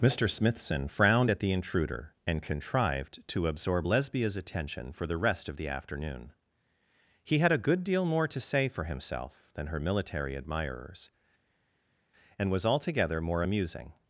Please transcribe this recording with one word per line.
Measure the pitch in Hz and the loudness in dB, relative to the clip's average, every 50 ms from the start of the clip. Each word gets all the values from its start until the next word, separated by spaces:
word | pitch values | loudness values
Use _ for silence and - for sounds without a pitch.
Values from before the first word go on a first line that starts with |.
Mister | 117 120 - - 117 | 4 4 4 4 0
Smithson | 101 - - 107 113 113 - - - 82 69 69 | 0 2 2 2 2 2 0 -4 -2 -2 -2 -2
frowned | 71 - - 104 101 110 120 123 120 | -4 2 6 6 6 8 6 4 4
at | 104 - | 2 2
the | 104 98 | 2 2
intruder, | 95 92 87 - - 90 78 60 - 60 71 76 _ _ _ | 2 0 -2 0 2 2 2 2 -2 -8 -10 -14 _ _ _
and | - 85 78 | 0 0 0
contrived | - - 78 73 - - - 131 117 85 69 67 67 - - - - | 0 -2 -4 -4 -4 -2 0 2 2 2 0 -2 -4 -6 -12 -18 -14
to | - - 98 85 82 | -4 -2 0 0 0
absorb | 76 78 - 95 90 87 78 | 0 0 -2 0 0 2 2
Lesbia's | 87 104 131 139 135 - 131 117 107 98 | 2 2 2 0 0 -2 -2 -2 0 -2
attention | 101 90 - - 90 76 73 - - 62 64 | -4 -8 -6 -6 -6 -6 -4 -6 -8 -10 -10
for | - - 87 | -6 -6 -4
the | 80 85 | -2 -2
rest | 82 98 117 90 - - | 2 2 0 0 0 -6
of | - 73 | -8 -8
the | 73 80 71 | -6 -6 -6
afternoon. | 69 67 - - 76 71 76 78 67 62 60 - - _ _ _ _ _ _ _ _ _ _ _ _ _ _ _ _ _ _ | -6 -6 -6 -8 -6 -6 -4 -6 -6 -8 -12 -16 -18 _ _ _ _ _ _ _ _ _ _ _ _ _ _ _ _ _ _
He | - 151 | 0 2
had | 147 165 170 170 | 4 4 4 4
a | |
good | 127 98 139 170 185 | 4 4 2 2 2
deal | 180 196 185 185 185 | 2 0 0 2 2
more | 170 160 160 156 | 2 2 2 0
to | 151 - 135 | 0 -2 -4
say | - - - 139 135 | -4 0 2 2 0
for | 131 - - 80 | 0 -2 -4 -4
himself | 78 76 65 - - - 62 64 65 _ _ _ _ _ | -4 -4 -6 -4 -4 -4 -4 -6 -8 _ _ _ _ _
than | - 76 | -8 -6
her | 73 82 76 | -4 -4 -2
military | 73 87 101 104 90 - - 76 71 69 67 | 0 0 0 0 -2 -2 -4 -4 -4 -4 -6
admirers, | 69 67 73 78 80 78 69 64 62 64 - 92 - - - _ _ _ _ _ _ _ _ _ _ _ _ _ _ _ _ _ _ _ _ _ _ _ _ _ - | -8 -6 -6 -4 -4 -4 -4 -6 -8 -12 -14 -14 -14 -14 -16 _ _ _ _ _ _ _ _ _ _ _ _ _ _ _ _ _ _ _ _ _ _ _ _ _ 0
and | 101 95 | 2 2
was | 95 92 87 | 2 4 4
altogether | 110 127 151 - 185 156 131 92 78 80 80 | 4 2 2 0 -2 0 0 2 2 0 -2
more | 82 82 85 85 | 0 0 0 2
amusing. | 87 92 101 107 92 82 - 60 64 69 - _ _ | 2 2 0 0 -2 -2 -4 -10 -12 -14 -18 _ _